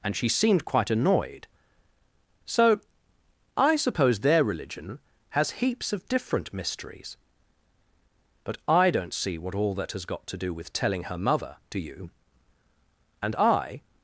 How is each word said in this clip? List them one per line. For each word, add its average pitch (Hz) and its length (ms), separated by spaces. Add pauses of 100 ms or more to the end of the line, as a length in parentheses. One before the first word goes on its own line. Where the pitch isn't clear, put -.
and 101 120
she - 120
seemed 202 380
quite 113 240
annoyed, 110 580 (960)
so 233 340 (760)
I 311 200
suppose 127 440
their 147 240
religion 85 560 (300)
has - 320
heaps 240 320
of 190 140
different 143 440
mysteries; - 680 (1300)
but - 140 (100)
I 180 220
don't 98 240
see 90 240
what 87 180
all 101 200
that 92 160
has 90 140
got - 220
to 95 100
do 90 160
with 82 200
telling 98 300
her 87 140
mother, 95 400 (140)
do 101 80
you? 80 320 (1120)
And 104 140
I 120 460 (220)